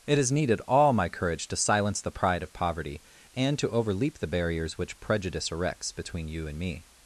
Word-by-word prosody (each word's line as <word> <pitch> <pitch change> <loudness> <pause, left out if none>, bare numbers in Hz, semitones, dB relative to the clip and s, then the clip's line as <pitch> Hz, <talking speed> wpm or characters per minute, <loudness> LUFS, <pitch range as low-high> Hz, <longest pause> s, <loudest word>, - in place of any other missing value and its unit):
"It 145 0 +5
has 135 -3 +4
needed 150 +1 +3
all 145 -1 +7
my 110 - +2
courage 85 -5 -3
to - - -4
silence 105 -1 +3
the - - -5
pride 90 -3 +1
of - - -11
poverty, 80 -4 -4 0.3
and 135 +3 +1
to - - +1
overleap 115 +5 0
the - - -3
barriers 85 -2 -2
which 90 - -6
prejudice 105 -5 -1
erects - - -3
between 80 -3 -8
you 80 0 -7
and 75 0 -9
me. 85 -3 -6
90 Hz, 205 wpm, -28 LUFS, 80-115 Hz, 0.3 s, all